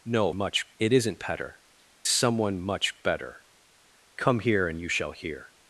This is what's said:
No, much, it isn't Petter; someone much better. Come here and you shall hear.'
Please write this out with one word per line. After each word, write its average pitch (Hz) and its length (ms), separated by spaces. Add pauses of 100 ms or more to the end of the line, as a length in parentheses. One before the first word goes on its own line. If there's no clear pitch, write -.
No, 110 300
much, 92 480
it 110 140
isn't 110 260
Petter; - 420 (480)
someone 110 520
much 92 440
better. 69 380 (760)
Come 123 240
here 101 280
and 82 120
you 85 80
shall 76 240
hear.' 73 440 (140)